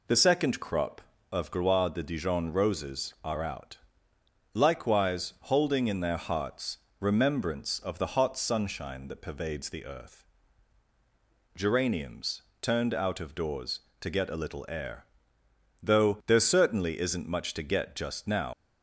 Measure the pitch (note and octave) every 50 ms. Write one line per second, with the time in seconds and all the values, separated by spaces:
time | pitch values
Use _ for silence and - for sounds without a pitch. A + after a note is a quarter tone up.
0 | _ - A#2+ A#2 - F3+ F3 F3+ E3+ C#3 A#2 - - - F2 D#2 C#2 - - -
1 | - _ _ _ _ _ - F2+ E2 - - F2+ F2 F#2 F#2+ F#2 F#2 F2 D2 E2+
2 | D#2+ C#2+ E2+ D#2 D#2+ F#2 F2+ F2 E2 E2 D#2 F#2 G2+ G#2+ G2 D2+ D2 C#2 C2+ -
3 | - - - _ - D#2 D#2 D2+ D#2+ D#2 C#2 - - _ - - - _ _ _
4 | _ _ _ _ _ _ _ _ _ _ _ G#2 C3+ D#3+ E3+ - - A#2+ G#2+ G2+
5 | G2 F#2 F2+ F2+ - - - _ - - C3 D3 D3+ C#3+ C#3+ C3+ B2 A2 G2 F#2+
6 | F2 E2+ E2+ D#2+ - - F2 D#2 C#2+ B1+ - - - - - _ _ _ _ _
7 | G2 G2+ G#2 A2 C3 C#3+ D3 C3+ F#2+ E2+ D2+ C#2 - - - - - F#2+ E2 -
8 | F#2 F2 - C3 C3 B2+ - - - - A#2+ A2 G#2 F#2 - - D2+ C#2 C2 C2
9 | C2+ C2+ C#2 - - F2 D2+ C2+ E2+ D#2+ D2+ C#2+ C#2 - - D#2+ - C2+ C2+ B1+
10 | A#1+ - - - _ _ _ _ _ _ _ _ _ _ _ _ _ _ _ _
11 | _ _ _ _ _ _ _ _ _ _ _ F2+ F#2+ G#2 A2+ B2+ C3 B2 G#2 E2
12 | C#2+ B1 A1 A1+ - - - - _ _ _ _ - - A#2 A#2 A#2+ A#2 G#2+ D#2
13 | F#2+ F#2+ F2 - E2+ D2 C#2+ - E2 D#2 D2 C2 B1 - - - _ _ _ _
14 | - F#2+ D#2+ F#2+ F#2+ - D#2+ D#2+ D#2 D2 - C#2+ B1+ - E2+ D#2+ C#2 B1 A#1 -
15 | - _ _ _ _ _ _ _ _ _ _ _ _ _ _ _ - G#2+ G#2+ G#2+
16 | G#2+ G#2 G2+ - _ - A2+ A#2 A2 - - F#3 F3+ - - G2+ F2+ E2+ D#2+ -
17 | F2+ F2 F2 F2 - - F2 F2 D#2+ - - - D2+ D2 F#2+ F2+ - - - -
18 | D#2+ D2 - - - G#2 G#2+ G2 C#2+ B1+ A#1+ _ _ _ _ _